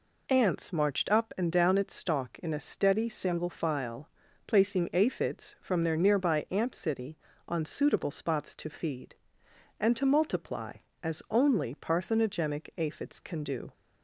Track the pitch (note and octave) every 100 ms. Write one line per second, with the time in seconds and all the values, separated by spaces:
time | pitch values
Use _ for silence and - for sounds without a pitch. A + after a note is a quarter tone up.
0 | _ _ - C4 G#3+ D3 - D#3 D3 -
1 | - G#3+ - - E3+ F3+ F3 G3 G3+ -
2 | - D3 B2+ - D#3+ D3+ - - G3 G3
3 | A3+ - F#3 F3 F3 - E3 D3 B2 A#2
4 | - _ _ _ - G#3 G3 F#3 E3+ F3
5 | A#3 - C3 - - - - F3+ E3 D#3+
6 | F#3+ G3+ F3 D3+ - G3 B3 - E3+ C3+
7 | B2+ E3 _ _ - E3+ D#3 - D4 B3
8 | D3 - - D#3 - - D3+ - E3 B2+
9 | C3 - _ _ _ - _ _ A3 A#3+
10 | C4+ C#4+ D#4 - - A#2+ A2 - _ _
11 | E3 D#3 - A3 C#4+ G#3+ B2 D3 - E3+
12 | - A3+ A3 - D#3 D3 - - D#3 -
13 | B2 - - D#3+ D3 B2 C3+ _ _ _